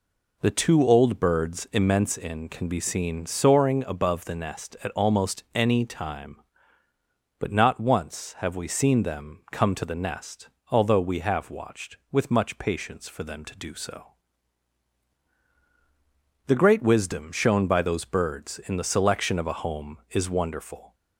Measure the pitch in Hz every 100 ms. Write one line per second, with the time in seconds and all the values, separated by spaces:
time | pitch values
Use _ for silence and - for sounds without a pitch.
0 | _ _ _ _ 104 - - 160 127 117
1 | 127 104 90 82 82 87 - 113 95 98
2 | 101 - 87 80 80 - 87 87 - 95
3 | 87 82 85 - 139 143 135 135 127 92
4 | 92 85 - 85 78 76 - - - -
5 | 107 104 95 - _ 117 117 120 120 -
6 | 80 71 71 71 _ _ _ _ _ _
7 | _ _ _ _ - 101 117 - 117 120
8 | 73 - - - 92 90 87 - 139 127
9 | 90 73 73 78 _ - 107 92 85 85
10 | 90 - - - - _ _ 120 107 104
11 | 90 87 95 87 - 73 - - - -
12 | _ 139 - 117 104 - - 85 - -
13 | - - 78 76 78 - 82 - - -
14 | - _ _ _ _ _ _ _ _ _
15 | _ _ _ _ _ _ _ _ _ _
16 | _ _ _ _ - 127 190 220 113 113
17 | 92 82 78 - 123 101 95 90 87 85
18 | - 95 85 69 - - - 92 85 101
19 | 98 98 - 90 82 - 85 76 73 76
20 | _ 101 90 90 82 71 - - - _
21 | _